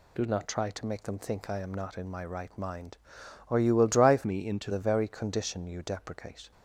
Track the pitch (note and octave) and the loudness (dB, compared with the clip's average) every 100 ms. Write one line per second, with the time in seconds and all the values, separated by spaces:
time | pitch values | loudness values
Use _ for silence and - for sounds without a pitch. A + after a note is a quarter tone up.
0 | _ - A#2 G#2 - - G#2+ - A2 G#2 | _ -4 0 0 0 -2 -2 -4 -6 -6
1 | - G2 - G2+ - G2 F#2 G2 F#2+ - | -6 -6 -4 -6 -4 -6 -4 -6 -6 -8
2 | F#2 F2+ F2 F2+ F2+ - F#2+ F2 F2 - | -8 -8 -6 -8 -8 -8 -8 -8 -12 -18
3 | - - - - - A#2+ A#2 A#2 A2+ A#2+ | -20 -20 -18 -20 0 4 6 6 6 8
4 | C3 C#3 G#2+ F#2+ G2+ G2+ - G2 G#2+ G#2+ | 8 8 2 -2 -2 -4 -2 -2 2 2
5 | A2 - G#2+ G#2+ - F2+ F2 F2 E2+ F#2+ | 0 -4 -2 -2 -4 -6 -8 -8 -6 -6
6 | - - - - - _ | -8 -14 -14 -16 -20 _